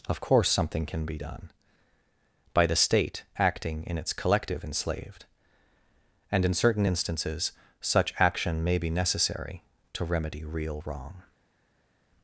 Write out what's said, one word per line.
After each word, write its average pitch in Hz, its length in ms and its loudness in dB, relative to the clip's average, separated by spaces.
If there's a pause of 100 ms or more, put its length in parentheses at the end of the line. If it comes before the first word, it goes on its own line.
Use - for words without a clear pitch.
Of - 100 0
course 120 300 4
something 82 360 0
can 80 200 -4
be 78 140 -4
done 73 360 -10 (1000)
by 87 140 6
the 82 80 2
State - 480 2 (140)
acting 82 480 0
in 85 140 -2
its - 140 -6
collective 90 500 0
enslaved, - 640 -6 (1040)
and 98 140 2
in 90 80 4
certain 107 320 4
instances 85 680 -2 (300)
such - 360 2
action 85 460 2
may 90 140 4
be 85 120 0
necessary - 720 -2 (320)
to - 100 -4
remedy 78 400 -2
real 78 420 -4
wrong. 73 400 -10 (1000)